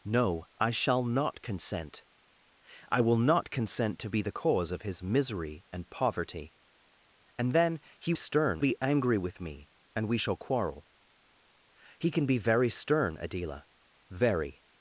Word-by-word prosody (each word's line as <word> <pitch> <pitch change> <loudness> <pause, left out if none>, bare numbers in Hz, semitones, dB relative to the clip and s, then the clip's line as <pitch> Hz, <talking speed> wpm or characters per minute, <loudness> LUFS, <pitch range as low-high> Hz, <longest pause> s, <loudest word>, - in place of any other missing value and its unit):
"No, 105 -7 0
I 110 +1 +2
shall 125 +2 +3
not 125 +5 -1
consent; 85 - -2 0.9
I 125 - +3
will 115 0 +4
not 155 +9 +3
consent 115 -3 0
to 110 - -4
be 110 +1 0
the 100 0 -5
cause 90 -3 0
of 90 - -6
his 95 -4 -3
misery 95 - -1
and 90 -1 -10
poverty; - - -3 0.8
and 125 +1 -1
then 165 -2 +3 0.2
he 170 - -1
stern 150 -2 +3
be 140 - +2
angry 130 -4 +2
with 90 -1 -6
me, 75 -4 -12 0.2
and 110 -1 -2
we 115 +1 +1
shall - - +1
quarrel. - - -4 1.1
He 170 - 0
can 160 -3 0
be 130 -2 +3
very 115 +2 +3
stern, 140 - +3
Adela; 85 -7 -7 0.4
very." - - -1
115 Hz, 150 wpm, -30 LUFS, 90-135 Hz, 1.1 s, will